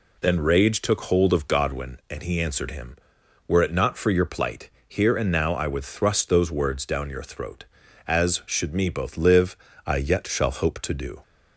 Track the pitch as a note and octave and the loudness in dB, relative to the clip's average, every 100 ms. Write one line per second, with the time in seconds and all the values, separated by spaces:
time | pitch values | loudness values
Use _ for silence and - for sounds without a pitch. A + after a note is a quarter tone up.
0 | _ _ F2+ F2 D2+ F2 A2 A2 - A2 | _ _ 0 2 4 6 4 2 -2 -2
1 | - F#2 F#2+ F2 C#2+ D2 C#2+ C2 C2 B1 | 2 2 4 2 2 0 0 -4 -10 -12
2 | _ C#2+ E2 F2 D#2+ C#2 C2 C#2 B1 B1 | _ -10 -4 -4 -2 -4 -8 -10 -12 -18
3 | _ _ _ _ - F2 D#2 F2 A#2 - | _ _ _ _ 2 4 4 2 0 0
4 | A2+ F2+ E2+ - B1 - - _ _ - | 0 2 0 -2 -4 -4 -20 _ _ 0
5 | G#2+ A2+ G#2 E2 D#2 F2 D2+ C#2 C#2+ - | 0 2 0 0 0 -2 -2 -4 -8 -2
6 | G2+ G#2 - F2 E2+ D2+ C#2 C2+ - D2 | 0 0 2 2 2 -2 -2 -4 -4 -4
7 | C#2+ C2 C2 - A1+ - - _ _ - | -4 -10 -12 -12 -12 -12 -20 _ _ -20
8 | - E2 F2 F2 - - D#2 F2 F#2 C#2 | -2 0 2 -2 -4 -4 -2 -2 -2 -2
9 | B1+ - F2 F2+ F#2 - - - - C#2+ | -6 2 6 6 4 -6 -20 -14 -4 -2
10 | C#2 F2+ - - C2 - E2 - - C#2 | 0 -2 -2 -2 -2 0 -2 -2 -6 -6
11 | B1+ G1+ _ _ _ | -6 -12 _ _ _